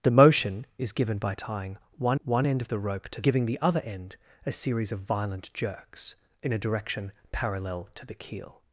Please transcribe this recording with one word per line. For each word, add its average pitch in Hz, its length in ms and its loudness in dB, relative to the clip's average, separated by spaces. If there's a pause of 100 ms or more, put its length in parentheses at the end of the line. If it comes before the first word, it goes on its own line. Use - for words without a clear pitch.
The 131 60 4
motion 120 560 8 (140)
is 127 140 -4
given 110 260 0
by 101 160 -2
tying 98 420 -8 (220)
one 127 260 2
one 127 200 2
end 135 160 2
of 120 100 -4
the 107 100 0
rope 98 300 -4
to - 140 -10
giving 131 240 4
the 117 160 -2
other 170 180 2
end 95 360 -12 (280)
a 139 80 -4
series 113 400 -2
of 101 80 -6
violent 101 540 -4
jerks - 600 -8 (280)
in 127 100 -2
a 113 60 0
direction 107 540 -4 (200)
parallel 95 640 -4
to - 100 -12
the 123 100 -12
keel. - 460 -12 (120)